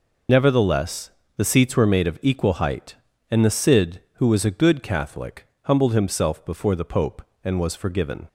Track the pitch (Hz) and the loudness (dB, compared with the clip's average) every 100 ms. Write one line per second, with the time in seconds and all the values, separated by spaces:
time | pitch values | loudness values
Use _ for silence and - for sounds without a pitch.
0 | _ _ - 131 139 127 98 71 82 - | _ _ 2 4 4 2 2 0 -4 -10
1 | - _ _ - 104 135 127 - 107 95 | -14 _ _ -6 0 2 2 2 2 2
2 | 85 80 135 127 107 87 76 62 - - | 0 -2 -4 0 -2 0 -4 -6 -12 -20
3 | _ _ _ 113 110 - - 120 87 90 | _ _ _ 2 2 2 4 4 2 -8
4 | _ _ 123 107 107 95 165 151 - 87 | _ _ 0 2 0 0 0 0 -4 -6
5 | 71 - 62 - _ _ - 139 135 113 | -6 -10 -12 -14 _ _ -2 0 2 0
6 | 98 - 82 76 - 82 107 90 82 101 | 0 -2 -2 -4 -10 -6 -4 -4 -4 -4
7 | 73 - - _ 92 92 85 - 101 90 | -4 -8 -20 _ -6 -4 -4 -6 -6 -6
8 | 76 60 82 | -6 -8 -12